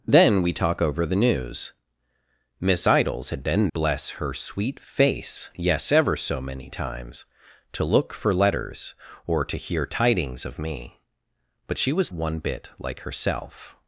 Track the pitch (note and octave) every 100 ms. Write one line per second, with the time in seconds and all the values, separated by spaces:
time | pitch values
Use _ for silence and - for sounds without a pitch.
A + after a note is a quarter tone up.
0 | - C#3+ D#3+ G2+ F2 E2+ F2 E2+ D#2 D2
1 | D#2+ F#2 A#2+ D#2 A#1+ A#1 - _ _ _
2 | _ _ _ _ _ _ F#2 F2+ - C#3+
3 | E2+ A#1+ C2 C#2 C#2 F2 F#2+ D#2+ D#2 C#2
4 | - - C#2+ C2+ - - A2 C#3+ - -
5 | C#3 A2+ - - - - F2 D2+ - D3+
6 | C#3 D#2 - C#2 C2 C2+ - - C2+ A#1+
7 | A#1+ - - _ - - _ - D#2 A2
8 | - - G#2+ F#2 G2 D2 G1+ - - -
9 | - - - D#2+ C#2+ D#2 - E2 C#2+ -
10 | A#2+ G2 C#2 B1+ C2 C2 D#2+ C2+ A#1+ _
11 | _ _ _ _ _ _ - D#2+ - E3+
12 | F3+ E2+ D#2+ D#2+ D2 C2 - - C2+ -
13 | - - - B1+ - - - -